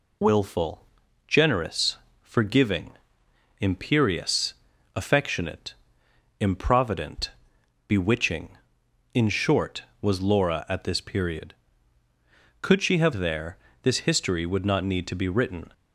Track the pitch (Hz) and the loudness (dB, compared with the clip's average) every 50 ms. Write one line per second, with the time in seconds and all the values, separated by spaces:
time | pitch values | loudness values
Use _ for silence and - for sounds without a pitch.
0 | _ _ _ _ 202 220 - - 98 101 - - 82 78 87 - _ _ _ _ | _ _ _ _ 2 4 4 4 2 0 -2 -4 -4 -4 -6 -12 _ _ _ _
1 | _ _ _ _ _ _ - 147 156 160 117 87 80 - - - - - - - | _ _ _ _ _ _ 2 4 4 4 2 0 -2 -4 -4 -4 -4 -4 -4 -6
2 | _ _ _ _ _ _ - 120 110 95 - 139 135 104 92 78 - - - _ | _ _ _ _ _ _ 0 0 0 4 4 2 4 4 0 -4 -6 -10 -20 _
3 | _ _ _ _ _ _ _ _ _ _ _ _ 107 98 92 - - - 147 151 | _ _ _ _ _ _ _ _ _ _ _ _ 0 0 0 -2 -2 0 2 2
4 | 143 104 87 80 - - - - - - - _ _ _ _ _ _ _ _ 98 | 2 2 0 -2 -4 -4 -4 -2 -4 -6 -8 _ _ _ _ _ _ _ _ -8
5 | - - 147 143 - - - - 87 78 - - _ - - _ _ _ _ _ | 0 2 2 2 2 -2 -6 -4 -4 -6 -8 -12 _ -18 -18 _ _ _ _ _
6 | _ _ _ _ _ _ _ _ 107 98 92 - - - 127 123 131 113 95 78 | _ _ _ _ _ _ _ _ 0 0 0 0 2 2 4 4 2 0 -4 -6
7 | 76 71 - - - - - _ _ _ _ _ _ _ _ _ _ _ 107 98 | -6 -10 -8 -10 -10 -12 -12 _ _ _ _ _ _ _ _ _ _ _ 2 2
8 | 87 98 120 120 - - 87 78 - - - - _ _ _ _ _ _ _ _ | 4 2 2 2 0 -4 -4 -6 -8 -14 -18 -20 _ _ _ _ _ _ _ _
9 | _ _ _ 127 113 104 - - - - 151 117 82 - _ - - _ _ _ | _ _ _ 2 2 2 0 -2 0 2 2 2 0 -2 _ -16 -16 _ _ _
10 | - 104 98 90 95 98 104 101 92 87 80 78 - - 92 90 - 95 90 - | -2 -2 -2 0 2 2 2 4 2 2 0 -2 -4 -4 -6 -4 -4 -4 -6 -6
11 | _ - - 101 92 85 82 - - - - _ _ _ _ _ _ _ _ _ | _ -4 -4 -2 -2 -2 -4 -8 -12 -16 -20 _ _ _ _ _ _ _ _ _
12 | _ _ _ _ _ _ _ _ _ _ _ _ - - 190 196 - - 185 165 | _ _ _ _ _ _ _ _ _ _ _ _ 0 0 0 0 2 0 2 2
13 | 160 165 135 98 90 82 78 78 80 82 - _ _ _ _ _ - 127 120 - | 2 0 0 0 -2 -2 -2 -4 -8 -10 -14 _ _ _ _ _ -2 0 0 0
14 | - - 165 - - - 90 82 85 87 95 95 92 101 98 92 92 98 95 90 | -2 0 -2 0 0 -2 -2 -2 -2 -2 -2 -2 0 0 0 0 0 0 -2 -2
15 | 87 - 90 90 98 92 90 117 127 - 87 82 - - _ _ _ _ | -2 -4 -4 -4 -2 0 0 0 -2 -2 -6 -12 -12 -14 _ _ _ _